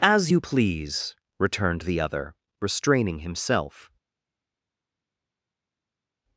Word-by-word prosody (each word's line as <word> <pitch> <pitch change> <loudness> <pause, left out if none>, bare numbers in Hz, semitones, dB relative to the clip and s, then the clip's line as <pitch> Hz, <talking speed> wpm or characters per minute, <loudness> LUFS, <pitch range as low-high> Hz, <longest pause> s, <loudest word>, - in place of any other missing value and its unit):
"As 195 -3 +6
you 175 -1 +6
please," 90 - -1 0.2
returned 85 -4 +1
the 85 -1 -1
other, 75 - -4 0.3
restraining 100 - +2
himself. 85 +1 -3
95 Hz, 75 wpm, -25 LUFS, 85-140 Hz, 0.3 s, As